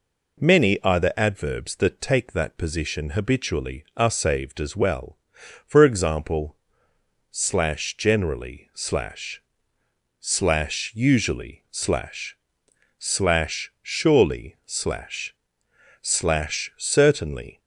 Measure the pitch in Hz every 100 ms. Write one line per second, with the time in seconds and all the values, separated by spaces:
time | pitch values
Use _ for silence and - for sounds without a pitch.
0 | _ _ _ _ 151 185 104 101 98 90
1 | 87 - 107 98 73 60 - - 95 _
2 | - 135 - 90 78 - 82 80 76 -
3 | 76 87 98 127 - 80 64 65 _ -
4 | 117 - 82 69 67 - 73 98 98 67
5 | - _ _ _ - - _ 147 147 104
6 | 87 78 73 80 76 _ _ _ _ _
7 | _ _ _ - - 98 80 76 - -
8 | 107 110 85 62 62 69 _ - - 76
9 | 53 - - - _ _ _ _ _ _
10 | _ _ - - 85 78 73 - - 107
11 | 131 127 - 62 57 - _ - - 71
12 | - - - - _ _ _ _ _ _
13 | - - 92 82 76 - - _ - -
14 | 165 143 87 60 55 _ - - - 58
15 | - - - _ _ _ _ _ _ _
16 | - - 85 78 73 - - _ - -
17 | 147 143 78 65 57 _